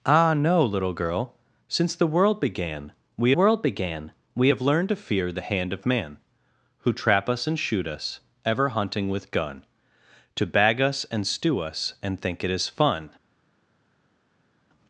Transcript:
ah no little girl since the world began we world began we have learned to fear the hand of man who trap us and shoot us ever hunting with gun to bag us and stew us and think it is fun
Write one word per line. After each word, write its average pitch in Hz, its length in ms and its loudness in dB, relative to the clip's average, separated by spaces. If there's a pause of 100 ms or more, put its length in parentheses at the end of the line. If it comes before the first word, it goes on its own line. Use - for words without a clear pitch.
ah 160 300 4
no 156 320 4
little 95 280 0
girl 87 420 -2 (320)
since - 280 -2
the 170 120 0
world 196 340 2
began 80 500 -4 (260)
we 120 140 4
world 208 320 4
began 87 480 -4 (240)
we 123 140 4
have 123 140 2
learned 156 280 0
to 208 60 0
fear 90 360 -2
the 87 100 -4
hand 92 300 -2
of 95 120 -8
man 104 340 -2 (640)
who 120 120 0
trap 101 360 2
us 120 200 -2
and 160 100 -2
shoot 92 300 -2
us - 320 -10 (260)
ever 113 220 2
hunting 104 400 -2
with 98 240 -4
gun 73 340 -4 (680)
to 104 100 0
bag 107 340 2
us 135 260 0
and 107 200 -4
stew 151 320 -2
us - 360 -6 (100)
and 95 160 -4
think 90 240 -4
it 92 80 -2
is 92 160 -4
fun 87 420 -2 (1800)